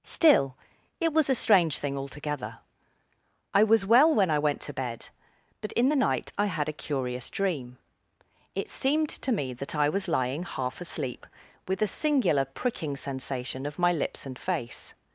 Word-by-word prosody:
Still, 140 - +4 0.4
it 330 -3 +1
was 315 -3 +3
a 265 - +3
strange 175 -8 +4
thing 140 -1 -3
altogether. 135 -4 -6 0.9
I 200 +2 +6
was 220 -2 +3
well 270 +9 +6
when 195 -5 +3
I 150 - +2
went 145 -1 0
to 145 - -3
bed, 125 -4 -5 0.5
but 215 - -6
in 245 +2 +3
the 295 +2 +3
night 270 - 0
I 205 - +1
had 155 -6 -2
a 155 - -6
curious 125 -4 -3
dream. 140 -11 -3 0.8
It - - -4
seemed 300 +3 +1
to 265 - +1
me 135 - -1
that 140 +5 -4
I 150 -1 +2
was 195 +3 -1
lying 130 +6 -1
half 130 -6 -5
asleep 135 -7 -3 0.4
with 190 +2 -2
a 215 - +3
singular 260 - +2
pricking 145 - -4
sensation 130 -1 -3
of 145 0 -6
my 175 0 +3
lips 155 -3 -2
and 130 -2 -7
face. 160 -11 -3
150 Hz, 175 wpm, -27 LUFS, 135-215 Hz, 0.9 s, I